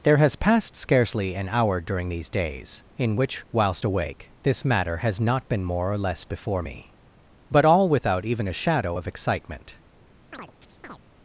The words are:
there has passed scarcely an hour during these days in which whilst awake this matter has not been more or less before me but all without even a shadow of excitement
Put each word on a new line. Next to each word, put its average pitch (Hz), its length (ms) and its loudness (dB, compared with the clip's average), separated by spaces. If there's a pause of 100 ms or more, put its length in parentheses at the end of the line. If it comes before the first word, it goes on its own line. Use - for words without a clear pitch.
there 151 140 6
has 147 180 4
passed - 400 2
scarcely 107 600 0
an 95 120 -4
hour 101 320 0
during 90 300 -4
these 85 180 -6
days 78 560 -6 (140)
in 113 180 0
which 131 360 -2
whilst 101 340 0
awake 92 480 -4 (120)
this - 220 0
matter 90 340 0
has 104 200 -2
not 120 300 0
been 98 160 -2
more 90 260 -2
or 104 80 -2
less 95 240 -4
before 92 400 -4
me - 340 -12 (560)
but 147 140 4
all 180 240 6
without 104 340 2
even 110 240 -2
a 90 60 -4
shadow 92 460 -2
of 85 100 -6
excitement - 720 -6 (1500)